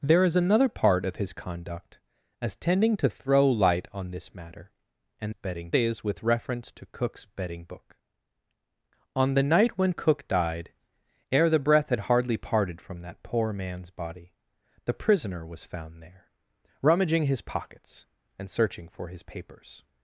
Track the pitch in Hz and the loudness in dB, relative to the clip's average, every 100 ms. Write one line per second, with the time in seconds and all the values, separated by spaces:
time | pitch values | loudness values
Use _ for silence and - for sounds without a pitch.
0 | 139 170 185 170 175 220 262 - 104 92 | 4 4 6 2 4 4 4 4 2 4
1 | 95 - 98 - 92 87 87 85 _ - | 0 -4 -6 -6 -8 -8 -8 -10 _ -20
2 | _ _ _ _ 117 - 165 185 226 214 | _ _ _ _ -8 -4 -2 2 2 2
3 | 131 - - 139 139 113 95 87 - 98 | 0 -2 2 4 4 6 4 4 -2 -8
4 | 92 92 - - 85 87 98 _ _ _ | -8 -8 -10 -14 -14 -14 -20 _ _ _
5 | _ _ 107 - 95 87 85 131 117 113 | _ _ -8 -6 -6 -6 0 2 2 0
6 | 104 - 113 117 - 123 - - - - | -4 -2 0 0 0 -8 -8 -18 -20 -6
7 | 123 - - - 90 87 85 85 _ _ | -6 -6 -16 -8 -6 -8 -12 -16 _ _
8 | _ _ _ _ _ _ _ _ _ _ | _ _ _ _ _ _ _ _ _ _
9 | _ 135 135 135 139 170 233 - 185 175 | _ -2 2 2 4 4 2 2 -2 2
10 | - 147 - 92 85 82 85 _ _ _ | 2 2 0 0 0 -4 -10 _ _ _
11 | _ _ _ 135 165 156 139 151 147 120 | _ _ _ 2 4 2 4 2 4 -4
12 | - 123 123 113 - 110 95 87 - 87 | 2 2 2 -4 0 0 0 -4 -12 -12
13 | 87 - - 117 110 98 92 90 90 - | -10 -14 -4 -2 -2 -2 -6 -8 -12 -10
14 | 85 90 85 _ _ _ _ _ - - | -10 -10 -18 _ _ _ _ _ -6 -2
15 | - 196 104 87 82 85 - 87 80 82 | 0 0 0 -8 -10 -14 -12 -12 -12 -16
16 | 92 92 _ _ _ _ _ _ 139 175 | -20 -20 _ _ _ _ _ _ 2 2
17 | 180 160 143 135 - - - - - - | 2 0 0 -2 -4 -8 -8 -20 -20 -20
18 | _ _ _ - 98 - 110 - 85 - | _ _ _ -14 -8 0 0 -2 -16 -12
19 | 87 90 - 92 - - - - _ _ | -12 -12 -12 -14 -14 -20 -20 -20 _ _